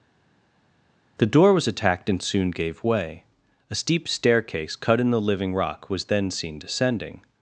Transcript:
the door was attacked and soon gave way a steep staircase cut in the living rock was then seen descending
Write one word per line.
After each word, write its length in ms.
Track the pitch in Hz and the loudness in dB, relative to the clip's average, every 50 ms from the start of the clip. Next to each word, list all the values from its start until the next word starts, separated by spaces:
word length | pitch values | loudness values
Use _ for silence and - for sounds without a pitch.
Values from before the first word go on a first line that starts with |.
| _ _ _ _ _ _ _ _ _ _ _ _ _ _ _ _ _ _ _ _ _ _ _ - | _ _ _ _ _ _ _ _ _ _ _ _ _ _ _ _ _ _ _ _ _ _ _ 2
the 80 | 117 | 2
door 260 | 107 - 147 180 202 | 4 6 6 6 8
was 140 | 196 175 - | 6 4 2
attacked 420 | 117 92 - 110 95 90 90 - 110 | -2 -4 0 0 0 0 0 0 -2
and 120 | 98 87 | -2 -2
soon 300 | - - - 101 92 92 | -2 -2 0 0 0 0
gave 320 | 85 - 85 82 80 - - | -2 -2 -4 -6 -6 -4 -2
way 400 | 113 113 104 87 80 80 82 _ _ _ _ _ _ _ _ _ _ | -2 0 0 -2 -6 -12 -16 _ _ _ _ _ _ _ _ _ _
a 40 | 110 | -8
steep 320 | - - - 165 170 147 - | -8 -2 -2 -2 -2 -2 -6
staircase 680 | - - - 120 117 117 110 - - 82 78 78 - | -8 0 2 4 4 4 2 -2 -8 -8 -8 -8 -10
cut 240 | _ - - 117 120 | _ 0 0 2 2
in 100 | 123 123 | 2 0
the 100 | 120 113 | 0 0
living 320 | 104 104 101 90 98 92 | 0 0 -2 0 -2 -2
rock 380 | 92 95 87 78 76 - - - | -2 -2 -2 -4 -6 -10 -8 -6
was 160 | 98 90 - | -6 -6 -2
then 240 | - 104 104 98 92 | -2 -2 0 0 -2
seen 300 | 87 - - 82 78 76 | -4 -6 -10 -10 -12 -12
descending 640 | 78 - - - 127 127 120 98 85 71 - - _ _ _ _ | -12 -10 -4 -2 0 0 0 -4 -6 -10 -14 -18 _ _ _ _